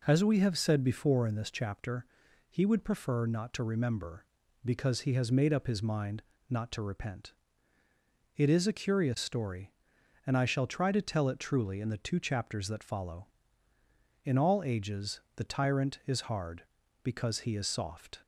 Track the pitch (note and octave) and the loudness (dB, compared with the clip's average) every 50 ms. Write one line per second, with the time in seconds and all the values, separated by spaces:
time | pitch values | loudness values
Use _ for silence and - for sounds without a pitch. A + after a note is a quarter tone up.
0 | - - D3 E3 G3+ G#3+ A3 G3 F#3+ G3+ E3+ - - - D3+ C#3 B2+ B2+ A#2 - | 6 6 4 6 6 4 4 6 4 4 2 0 2 4 4 4 4 2 0 2
1 | - D3+ C3+ B2 A#2+ A2 G#2+ G#2+ G#2+ - - - B2 G#2 G2+ _ - B2 A#2+ B2 | 2 2 4 4 2 2 0 -2 -4 -6 -6 -4 -4 -4 -4 _ -8 -8 -8 -8
2 | - _ _ _ _ _ _ _ _ _ _ - F#3 G3+ A3+ G#3 - - G#3 - | -10 _ _ _ _ _ _ _ _ _ _ 0 2 4 2 2 2 -2 -4 -2
3 | - - B2 A#2 A#2 A2+ A2+ A2 A2 B2+ - - A#2+ A2+ A2+ A2 A#2+ A#2+ A#2 G#2 | -2 -2 0 0 0 0 -2 -2 -4 -6 -6 -4 -2 -2 0 0 0 0 0 -2
4 | E2+ E2+ E2+ G2 _ _ _ _ _ _ _ _ - A#2+ A#2+ - - C3+ A#2+ - | -4 -8 -12 -14 _ _ _ _ _ _ _ _ -2 -2 -2 0 0 0 0 0
5 | - C#3+ B2 C3 B2+ A2 B2+ C3 C#3+ D3+ D#3 C3+ - - A#2 G2+ A2 A2 G#2+ G#2 | 0 0 0 0 2 4 4 4 4 4 2 0 0 -2 -4 -2 -2 -2 -2 -2
6 | G#2 G2+ G#2 A2 - _ _ _ _ _ B2 A#2 A2+ - - - G#2 G2+ F#2+ - | -4 -4 -6 -8 -10 _ _ _ _ _ -4 -4 -2 -4 -6 -6 -6 -6 -6 -6
7 | - A2 F#2 - - - _ _ _ _ _ _ _ _ _ _ _ _ _ _ | -8 -10 -10 -12 -16 -20 _ _ _ _ _ _ _ _ _ _ _ _ _ _
8 | _ _ _ _ _ _ _ - D3 C#3+ D#3 F3+ F3 A3 G3+ - - G3 G3 G3 | _ _ _ _ _ _ _ 2 4 4 4 4 4 0 -2 -2 0 0 2 2
9 | F3 C3+ A#2+ - - - - B2 A2 G2 F#2 F#2 G2 - _ _ _ _ _ _ | 2 2 0 -2 -4 -4 -4 -4 -4 -4 -6 -8 -10 -14 _ _ _ _ _ _
10 | _ _ _ _ _ C#3 C3 B2+ B2+ A#2+ - C#3+ B2+ A#2 - - F3+ F#3+ G3+ G#3 | _ _ _ _ _ 0 2 2 4 2 2 0 -2 -2 0 0 0 2 2 0
11 | G3 - - D#3+ C#3+ C3 C3 - - - D3 C3 A2 F#2+ F#2+ G2 G#2+ A2 A2 - | 0 0 0 2 2 2 0 -4 -4 0 0 0 0 0 -4 -4 -2 -4 -4 -4
12 | _ - F3+ F3 - - C#3+ A#2+ A2+ _ - G#2 F#2+ G2 A2 G2+ - - - G2+ | _ -2 -2 -2 -2 0 -2 -2 -2 _ -6 -6 -4 -4 -6 -8 -6 -6 -6 -6
13 | F#2 F2 E2 F2 G2+ _ _ _ _ _ _ _ _ _ _ _ _ _ _ _ | -6 -6 -10 -12 -14 _ _ _ _ _ _ _ _ _ _ _ _ _ _ _
14 | _ _ _ _ _ C#3 C3 C3 D3 F3 G3 G#3 E3+ C3+ A#2+ A2 G2 G#2 G#2 G2 | _ _ _ _ _ 0 2 4 4 4 4 2 2 0 -2 -2 -2 -4 -6 -6
15 | G2+ G2+ - - _ _ _ - A2+ _ - - C#3 C#3 C#3 C3+ C3+ C#3 - - | -6 -8 -8 -10 _ _ _ -8 -8 _ -2 0 0 2 2 2 2 0 -2 -6
16 | _ - C3 B2 - - A2+ G2+ F2 E2+ E2+ F2 - _ _ _ _ _ _ _ | _ -4 -4 -4 -2 -4 -4 -4 -4 -8 -10 -12 -16 _ _ _ _ _ _ _
17 | _ C3+ A#2 - - A#2 A2 - - B2 G#2+ G2+ G2 - - - G2 D#2 D#2 - | _ -6 -4 -2 -2 -2 -2 -2 -4 -4 -4 -2 -4 -4 -4 -4 -6 -6 -10 -16
18 | - - - - _ | -18 -20 -20 -20 _